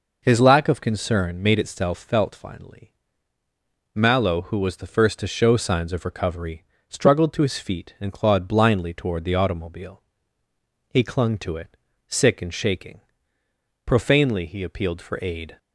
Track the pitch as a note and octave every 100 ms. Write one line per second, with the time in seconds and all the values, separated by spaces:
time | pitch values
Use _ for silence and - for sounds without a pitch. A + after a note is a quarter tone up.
0 | _ _ - A#2 B2+ C#3+ D3+ C#3 A#2 G#2+
1 | - G#2+ F2 F2 G#2 G#2+ - - F2+ F2
2 | - A2+ F#2+ - - - - - - _
3 | _ _ _ _ _ _ _ _ _ G#2+
4 | A2+ C3 G2+ E2+ - G#2+ F#2+ - F#2 -
5 | A2 - F#2+ - A#2 A#2+ - E2+ E2+ F2
6 | F#2 - F2+ E2+ E2 D#2+ _ _ _ -
7 | C#3 C#3+ D#3+ - C#3+ - - F2 - _
8 | G2+ - G#2+ G2 F2+ G#2+ A2+ G2+ E2+ E2+
9 | F#2 E2+ F2 F2+ F#2+ E2+ E2+ F2 F#2 G2
10 | _ _ _ _ _ _ _ _ _ C3
11 | A#2 - A2+ G#2+ - D#2+ E2 _ _ _
12 | _ - B2+ - F2+ - A2 F#2 - -
13 | _ _ _ _ _ _ _ _ - B2
14 | - C#3+ C#3 G2+ E2 G#2 F2+ - F#2+ E2
15 | - - F#2 E2 D#2+ - _